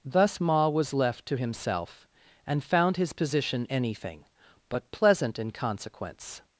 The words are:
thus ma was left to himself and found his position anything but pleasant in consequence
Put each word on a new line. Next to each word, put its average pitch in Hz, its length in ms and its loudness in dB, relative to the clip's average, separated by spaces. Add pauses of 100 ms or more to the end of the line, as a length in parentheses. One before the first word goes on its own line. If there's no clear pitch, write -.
thus 185 360 2
ma 156 280 4
was 151 260 0
left 127 340 0
to 143 100 0
himself 113 720 -4 (380)
and 147 180 0
found 175 340 2
his 180 160 -2
position 135 560 -2
anything 110 580 -4 (420)
but - 240 -6
pleasant 165 460 4
in 110 140 -4
consequence - 920 -8 (180)